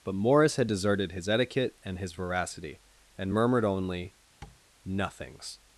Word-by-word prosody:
But 95 - -5
Morris 140 +9 +6
had 125 -5 +2
deserted 100 -3 0
his 95 0 -9
etiquette 125 +4 +1
and 95 -2 -8
his 95 -3 -8
veracity, 90 -1 -5 0.4
and 95 +1 -4
murmured 120 +2 +3
only: 95 -3 -2 0.7
"Nothings." 95 0 -7
95 Hz, 135 wpm, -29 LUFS, 95-110 Hz, 0.7 s, Morris